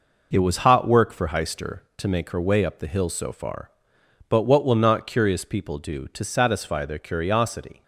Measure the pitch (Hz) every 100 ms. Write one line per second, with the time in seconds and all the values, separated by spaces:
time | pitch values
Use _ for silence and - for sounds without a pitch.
0 | _ _ _ 98 92 87 131 127 - 117
1 | 107 - 80 80 82 - - - _ -
2 | 104 90 80 90 90 104 87 - 76 95
3 | 87 - 62 - 52 50 - _ _ _
4 | _ _ _ 113 110 143 143 113 110 110
5 | - 127 107 90 - 107 - 73 85 71
6 | 69 - 104 - 123 101 - 78 73 76
7 | - 85 85 107 117 - - -